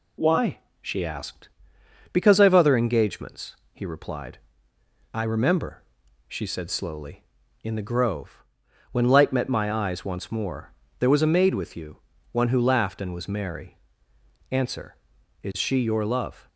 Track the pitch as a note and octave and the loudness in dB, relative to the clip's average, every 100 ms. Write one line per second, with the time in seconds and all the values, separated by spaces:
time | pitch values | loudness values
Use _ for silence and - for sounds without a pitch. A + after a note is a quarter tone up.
0 | _ - D#3+ D#3 D3+ - _ _ - G2 | _ -2 2 2 0 -4 _ _ -8 -4
1 | E2 D2+ - - - _ - _ _ - | -4 -6 -12 -16 -20 _ -20 _ _ -20
2 | - F#3 G#3 G3 G3 F3+ D3 B2 A#2 A#2 | -4 2 4 6 8 8 6 4 4 2
3 | G#2+ - - - - - _ _ F#2 D#2+ | 2 -2 -14 -12 -16 -18 _ _ -8 -8
4 | - D2+ B1+ - _ _ _ _ _ _ | -8 -8 -10 -14 _ _ _ _ _ _
5 | _ A2+ A2+ A2 C3 F3+ F2 - _ _ | _ -4 -2 0 0 0 -4 -12 _ _
6 | _ _ _ - G#2+ - E2+ - F2+ D#2 | _ _ _ -8 -6 -6 -6 -6 -6 -6
7 | C#2+ - _ _ _ _ A2 A2 G#2 A#2+ | -10 -14 _ _ _ _ -6 -6 -2 0
8 | A#2+ D#2 - - _ _ _ _ _ B2 | 0 -2 -10 -20 _ _ _ _ _ 0
9 | B2 C3+ D3+ B2+ - A#2+ G#2 G#2+ G2+ F2+ | 6 6 6 2 0 -2 0 -2 -2 -4
10 | G2 F2+ - A2 G2 D2 - _ _ _ | -6 -6 -6 -6 -4 -8 -12 _ _ _
11 | B2 C#3+ D#3 E3+ F#3+ A2+ E2+ E2+ D#2 D2 | 2 4 4 2 2 0 -6 -8 -12 -16
12 | _ _ _ A#2+ A#2+ B2+ B2 B2+ G2 - | _ _ _ -2 0 2 2 2 0 -4
13 | F#2 F2 F2+ G#2 F#2+ D#2 - _ _ _ | -6 -6 -6 -6 -4 -8 -12 _ _ _
14 | _ _ _ _ _ C3 B2+ - - _ | _ _ _ _ _ -4 -4 -6 -14 _
15 | _ _ _ _ G#2 - - C3+ A2+ A2 | _ _ _ _ -10 -6 -2 0 0 -2
16 | G#2+ B2 F2+ - _ | -2 -2 -4 -10 _